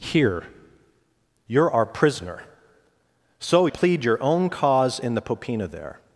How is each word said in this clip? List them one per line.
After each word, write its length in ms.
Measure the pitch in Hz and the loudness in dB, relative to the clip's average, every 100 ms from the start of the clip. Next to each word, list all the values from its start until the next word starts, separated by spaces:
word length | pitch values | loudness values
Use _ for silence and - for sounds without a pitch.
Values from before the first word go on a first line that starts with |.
Here, 440 | - 160 123 87 - - - _ _ _ _ _ _ _ - | -2 0 2 0 -10 -20 -20 _ _ _ _ _ _ _ -2
"you're 220 | 123 160 | 2 2
our 140 | 123 | 2
prisoner; 580 | 110 - 151 139 90 85 - _ _ _ _ _ _ _ _ _ | 0 2 0 0 -12 -14 -18 _ _ _ _ _ _ _ _ _
so 260 | - 170 175 | 2 4 4
plead 380 | - 180 170 | 2 0 2
your 180 | 117 113 | 0 0
own 280 | 135 170 180 | 0 0 -2
cause 500 | - 143 131 131 - | 0 2 2 2 -2
in 160 | 120 | -4
the 80 | 113 | -4
popina 440 | - 117 - 113 92 | -4 -8 -6 -6 -6
there. 360 | 82 76 - _ | -10 -14 -16 _